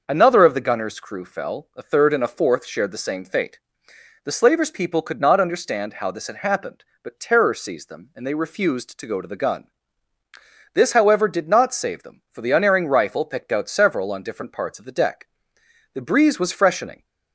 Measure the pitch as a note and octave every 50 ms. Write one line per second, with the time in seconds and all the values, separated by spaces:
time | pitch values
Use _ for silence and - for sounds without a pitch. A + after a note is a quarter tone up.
0 | _ - C#3+ D#3+ G#3+ C4 B3+ G#3+ F3+ D#3 B2+ C3+ A#2 C3 A#2+ A2+ A2 G#2+ - -
1 | - - G#2 F#2 F2+ - _ E2 D2 D#2 G2+ C#3 - _ _ - - _ - D3
2 | D3 D3 D3 C3+ B2 A#2 - - F3 C3 A#2+ - - - - A#2+ G#2 G2 F#2+ G#2
3 | - - G2 F#2 F#2 - - B2+ F2+ - - _ _ _ _ _ _ _ - -
4 | - _ _ _ _ C#3+ - - A3+ B3 D#4+ E4 D#4 - - - F3+ E3+ - D#3+
5 | D#3 - D#3+ A#2 C#3 C#3+ F3+ G3 F#3 F3 E3+ F3 - - A#2 G#2 G2+ G#2+ - -
6 | G#2 F#2+ F#2 G#2+ - - G#2+ - - G2+ G2 F#2+ - - - _ _ _ _ _
7 | _ C3 _ _ - - A#3 A#3 G#3 C#3 G#2+ - - G#2+ F2 D2+ - _ D#2 D2+
8 | F#2+ B2 _ - B2 C3+ D3 D#3 D#3+ D#3+ - - G3 E3+ C3 B2 - - - -
9 | - A2+ G#2+ F#2 F2 E2+ G2+ F#2 C#3 B2 F#2+ D2+ - _ _ _ _ _ _ _
10 | _ _ _ _ _ _ - - _ _ _ _ _ _ _ F3 B3+ B3+ - A#3+
11 | G#3 G#3 G#3+ G3+ G#3+ G3+ D3+ E3+ D#3 D#3+ G3 A#3 C4 - - - - G#2 F2 D#2
12 | _ - - _ _ _ _ - A2 A#2+ C3+ D#3+ G3 G3+ F#3+ F#3 F3 C#3+ C3+ B2
13 | G#2+ - - C#3 D#3 _ - B2 _ - A#2 G#2 G2 - - - G#3 F#3 - G#2+
14 | F#2+ G2+ G2+ F#2+ G2 A2+ G#2 - - - _ - F#2+ E2+ - - G#2+ C3 B2+ F3
15 | D3+ F2+ - _ - _ _ _ _ _ _ _ _ _ _ _ _ _ _ C3+
16 | B2 A#2+ F3+ C#4 D4+ - - - F3+ F3 - - G3+ F#3 - - A#2 E2 - _
17 | _ _ _ _ _ _